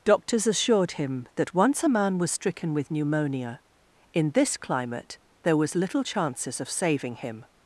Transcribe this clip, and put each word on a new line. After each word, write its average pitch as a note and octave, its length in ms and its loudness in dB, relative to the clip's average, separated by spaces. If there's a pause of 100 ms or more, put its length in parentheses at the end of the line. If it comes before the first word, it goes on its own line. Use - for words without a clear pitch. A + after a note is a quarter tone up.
Doctors G#3+ 440 2
assured G3+ 460 2
him C3 420 -4
that - 180 -2
once G#3 300 4
a E4 60 4
man G3+ 300 2
was F3 140 0
stricken F3 420 -4
with D3 160 -2
pneumonia D3 720 -2 (540)
in D#3 180 2
this C4 240 2
climate B2 640 -6 (240)
there D#3+ 140 4
was D3+ 180 0
little G#3+ 300 -2
chances C#3+ 580 -4
of C3 80 -8
saving C#3 460 -2
him. A2+ 320 -10 (180)